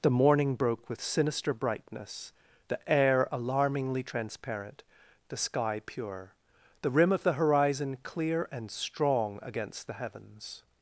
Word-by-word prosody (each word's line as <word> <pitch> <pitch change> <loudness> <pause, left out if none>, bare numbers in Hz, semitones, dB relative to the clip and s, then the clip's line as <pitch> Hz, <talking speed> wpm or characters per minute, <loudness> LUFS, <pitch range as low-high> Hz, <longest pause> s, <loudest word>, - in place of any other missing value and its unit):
The 155 - +7
morning 140 +1 +5
broke 115 -2 -1
with 120 - -6
sinister 150 -1 0
brightness; - - -6 0.3
the - - -2
air 135 -3 +5
alarmingly 130 +1 0
transparent, 110 -3 -7 0.4
the - - -9
sky 110 -2 -1
pure, 95 -2 -9 0.5
the - - +1
rim 165 +7 +6
of 190 - 0
the 180 - +5
horizon 145 -3 +3
clear 165 0 -2
and 115 -5 -8
strong 115 -10 0
against - - -7
the - - -7
heavens. 105 0 -11
130 Hz, 135 wpm, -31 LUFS, 115-145 Hz, 0.5 s, The